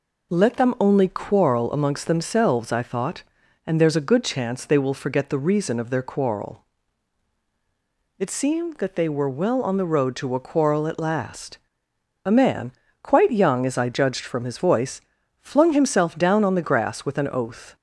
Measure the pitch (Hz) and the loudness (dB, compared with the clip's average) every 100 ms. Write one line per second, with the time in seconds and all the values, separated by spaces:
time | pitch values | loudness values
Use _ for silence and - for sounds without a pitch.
0 | _ _ _ 170 214 254 254 - 202 202 | _ _ _ 2 2 4 0 4 4 4
1 | 190 - - 202 156 120 120 147 143 143 | 4 -2 0 2 4 2 0 0 -2 -2
2 | - 165 160 220 220 120 117 120 120 123 | -2 -2 0 0 2 0 -2 -4 -4 -4
3 | 131 - - _ _ _ - 160 160 156 | -6 -8 -20 _ _ _ -4 2 4 2
4 | 139 240 - - 117 123 - 147 135 139 | 2 2 2 -4 -4 -6 0 0 0 -4
5 | 151 139 139 143 151 208 185 117 117 131 | -4 -4 -2 -4 0 -2 -2 -4 -2 -4
6 | 127 - 131 104 - - _ _ _ _ | -4 -4 -2 -4 -8 -14 _ _ _ _
7 | _ _ _ _ _ _ _ _ _ _ | _ _ _ _ _ _ _ _ _ _
8 | _ _ 190 - 277 320 339 294 143 - | _ _ -8 -2 -2 -2 -4 -6 -6 -2
9 | 165 143 139 131 202 254 190 196 180 156 | -2 0 -2 -2 -2 -2 -2 -2 0 0
10 | 131 127 135 127 - 170 151 151 156 - | 0 -2 -4 -4 -2 0 2 2 -2 -4
11 | 160 160 110 - - - _ _ _ _ | -4 -4 -6 -12 -18 -20 _ _ _ _
12 | _ _ 190 233 254 113 117 _ _ _ | _ _ 2 4 4 0 -8 _ _ _
13 | - 285 403 208 175 127 131 127 123 117 | 0 4 4 4 2 2 0 -2 -2 0
14 | 135 123 - 123 123 - 180 120 135 - | -2 -2 -8 -6 -6 -2 2 2 0 -8
15 | _ _ _ _ - 262 339 294 269 208 | _ _ _ _ -2 4 4 4 2 2
16 | 170 156 175 214 202 185 151 131 101 - | 0 0 2 4 2 0 0 0 0 -4
17 | - 143 143 127 113 - - _ | -6 -4 -4 -4 -6 -10 -20 _